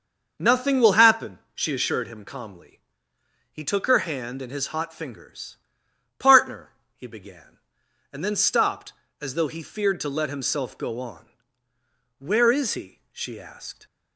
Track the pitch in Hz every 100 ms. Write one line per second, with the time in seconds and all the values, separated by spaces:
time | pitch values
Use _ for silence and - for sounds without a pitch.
0 | _ _ _ _ 185 247 277 262 226 185
1 | 226 220 110 92 _ - - 131 - 139
2 | 110 110 101 135 110 90 78 _ _ _
3 | _ _ _ _ _ - 147 202 202 247
4 | 180 139 120 131 123 139 131 156 165 -
5 | 151 107 73 - - - _ _ _ _
6 | _ _ 269 262 175 104 76 _ _ _
7 | 120 107 98 87 - 82 _ _ _ _
8 | _ 139 190 208 - 240 180 98 - _
9 | _ _ 143 135 156 165 147 - 202 180
10 | 151 143 147 139 123 151 127 - 131 117
11 | 123 85 - _ _ _ _ _ _ _
12 | _ _ 139 220 233 277 269 131 92 _
13 | _ - - 110 85 - - - - _
14 | _